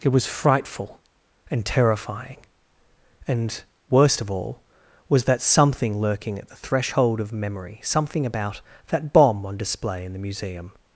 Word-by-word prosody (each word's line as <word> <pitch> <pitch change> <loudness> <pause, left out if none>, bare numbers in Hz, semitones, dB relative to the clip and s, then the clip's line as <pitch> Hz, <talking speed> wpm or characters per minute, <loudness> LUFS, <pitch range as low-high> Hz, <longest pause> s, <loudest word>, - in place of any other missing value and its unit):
It 140 - +2
was 130 -2 +3
frightful - - 0 0.5
and 115 - -3
terrifying, 110 -3 -1 0.8
and 115 -3 -3 0.3
worst 135 0 +6
of 105 -3 -6
all 95 -2 -7 0.5
was 130 -4 +3
that 130 -2 +2
something 130 -8 +4
lurking 105 -1 -3
at - - -16
the - - -22
threshold 125 -3 0
of 110 +1 -6
memory, 105 -1 -8
something 155 -1 -1
about 105 -4 -5 0.3
that 150 -2 -3
bomb 120 -11 +6
on 100 +1 -8
display 95 -3 -5
in 95 - -11
the 95 - -10
museum.... 100 -2 -8
110 Hz, 150 wpm, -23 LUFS, 100-130 Hz, 0.8 s, worst